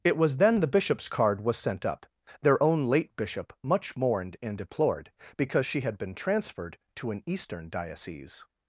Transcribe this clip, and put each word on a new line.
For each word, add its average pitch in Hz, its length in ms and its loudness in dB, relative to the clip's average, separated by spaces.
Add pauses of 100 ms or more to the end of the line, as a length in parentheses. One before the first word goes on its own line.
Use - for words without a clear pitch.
It 175 140 2
was 151 200 2
then 214 220 6
the 165 80 4
bishop's 175 420 0
card 104 320 2
was 113 160 0
sent 98 280 -4
up 80 200 -4 (360)
their 139 200 6
own 156 240 4
late 139 300 2
bishop, - 380 -6 (100)
much 175 340 -2
mourned 104 440 -2
and 104 160 -6
deplored 98 560 -2 (260)
because 135 280 0
she 139 180 -2
had 120 160 -4
been 95 180 -8
transferred 185 640 -4 (180)
to 120 160 -6
an 101 140 -6
Eastern 95 440 -8
diocese. 82 760 -8 (240)